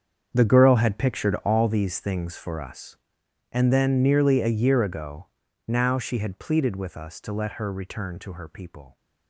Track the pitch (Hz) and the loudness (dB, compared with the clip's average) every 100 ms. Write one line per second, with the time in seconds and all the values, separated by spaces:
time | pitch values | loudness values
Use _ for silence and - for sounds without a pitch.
0 | _ _ _ 120 110 127 131 120 113 - | _ _ _ 2 6 8 8 6 2 0
1 | 135 - 104 92 98 110 113 107 98 - | -4 0 -2 0 0 0 2 0 -2 -4
2 | 101 92 85 - - 80 69 - - - | -4 -4 -4 -8 -8 -6 -8 -14 -20 -20
3 | _ _ _ _ _ 123 123 131 135 131 | _ _ _ _ _ 0 2 2 2 2
4 | 135 143 143 135 110 110 123 135 104 87 | 4 4 4 4 2 2 2 2 0 -4
5 | 76 73 - _ _ _ - 120 123 131 | -8 -12 -16 _ _ _ -4 -2 0 -2
6 | - 117 104 92 - 156 131 95 92 - | -2 -4 -4 -8 -2 0 0 -4 -8 -8
7 | 80 - - 104 107 - 104 95 95 113 | -14 -12 -8 -4 -6 -6 -6 -6 -8 -8
8 | 95 85 101 87 80 - 90 73 67 _ | -8 -8 -10 -12 -12 -14 -14 -16 -20 _
9 | _ _ | _ _